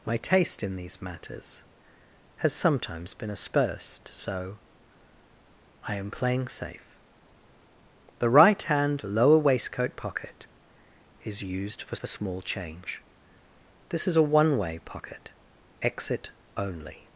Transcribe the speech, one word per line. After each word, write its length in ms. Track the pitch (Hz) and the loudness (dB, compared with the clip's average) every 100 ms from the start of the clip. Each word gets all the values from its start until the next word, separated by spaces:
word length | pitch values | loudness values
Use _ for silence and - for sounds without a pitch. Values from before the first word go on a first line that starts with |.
My 140 | - 117 | -2 -4
taste 460 | - 190 180 - | 2 2 2 -2
in 140 | 98 92 | -4 -4
these 240 | 90 - | -8 -10
matters 600 | 92 85 - - - - - - - - - - - - | -10 -10 -12 -12 -12 -14 -18 -20 -20 -20 -20 -20 -20 -2
has 160 | 156 | 0
sometimes 600 | - 170 139 - 82 90 | 4 4 2 -2 -8 -10
been 160 | - 107 | -8 -8
aspersed, 800 | 101 - 147 113 82 - - - | -6 0 2 2 -2 -12 -16 -16
so 460 | - - 95 92 104 - _ _ _ - - _ - _ - _ - - | -8 -6 -4 -6 -10 -18 _ _ _ -20 -20 _ -20 _ -20 _ -12 -6
I 80 | |
am 140 | 101 101 | -4 -6
playing 380 | - 123 127 131 | -2 0 0 -2
safe. 500 | - 82 76 - - _ _ - - - - _ - - - - _ | -6 -8 -10 -20 -20 _ _ -20 -20 -20 -20 _ -20 -20 -20 -20 _
The 120 | 120 | 6
right 300 | 131 190 196 | 8 8 6
hand 400 | - 147 147 143 | 0 2 2 0
lower 340 | 101 104 127 156 | -2 4 6 6
waistcoat 580 | 147 123 - - 123 | 6 0 -2 -4 -4
pocket 520 | - 104 - - - - - _ - - - - - | -4 -8 -8 -10 -14 -20 -20 _ -20 -20 -20 -20 -12
is 200 | 113 104 | -8 -6
used 400 | 98 92 101 - | -4 -2 -4 -8
for 120 | - | -8
for 120 | 107 - | -6 -6
small 360 | - 101 92 | -4 -4 -4
change. 600 | - 104 85 82 92 - - _ - - - - - _ _ | -6 -6 -6 -8 -10 -12 -16 _ -20 -20 -20 -20 -20 _ _
This 180 | 165 - | -2 4
is 120 | 160 | 4
a 120 | 151 | 6
one 280 | 151 156 131 | 6 6 4
way 220 | 85 80 | 0 -4
pocket; 480 | - 85 - - - - - - - - | -10 -12 -12 -16 -18 -20 -20 -20 -20 -4
exit 500 | 120 - - 123 - - _ - | -4 -2 -4 -4 -4 -18 _ -4
only. 500 | 101 85 76 - - | -4 -4 -10 -14 -20